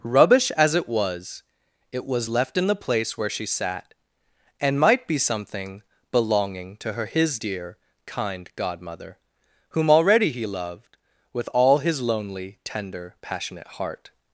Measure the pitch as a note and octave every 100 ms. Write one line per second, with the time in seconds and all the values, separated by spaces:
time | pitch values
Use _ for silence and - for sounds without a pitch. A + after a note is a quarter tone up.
0 | A#2 C3 E3+ B3+ - - D3+ E3 - A2+
1 | G2 F2+ F2+ - _ _ _ _ _ B2+
2 | - B2 A2+ A#2 C3 F3+ F#3+ G3+ - A#2
3 | A2+ - G#2 - G#2+ - F#2+ F#2 _ _
4 | _ _ _ _ _ _ C#3 C#3 D#3+ B3+
5 | - D3 - G#2+ G2+ G2+ F#2+ G2 _ _
6 | _ B2 A2 G#2 G2 F#2 F#2 G#2 A#2 G#2+
7 | G#2+ D#3+ D#3+ C3 A2 F#2+ F2 - _ _
8 | - - G#2 F#2 F2+ - F2+ F2 F2 E2+
9 | F2 - _ _ _ _ _ D#3+ D#3 D#3
10 | E3+ A3 F3+ B2 G#2+ F#2+ F2 F#2 _ _
11 | _ _ _ A#2+ - B2 C3 C#3 D3+ D3
12 | A#2+ A2 G2+ F#2+ F#2+ - - G#2+ G2 F2+
13 | F2 _ - F#2 - F2 - - F#2 -
14 | - _ _